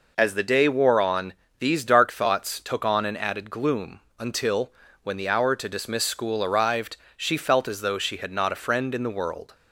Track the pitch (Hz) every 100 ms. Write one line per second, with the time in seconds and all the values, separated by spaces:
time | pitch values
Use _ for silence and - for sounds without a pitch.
0 | _ - 110 98 101 131 147 131 135 113
1 | 95 92 92 - _ _ 131 160 117 120
2 | 120 - 101 98 - - - 123 113 107
3 | 104 104 104 101 107 113 147 123 87 -
4 | _ _ 117 - 117 101 123 _ - _
5 | 101 98 95 107 127 135 104 95 - 113
6 | - - 117 110 95 104 110 117 110 -
7 | - - - 160 - 131 123 101 101 98
8 | - 98 92 95 95 95 - 120 131 123
9 | 123 98 87 82 80 - _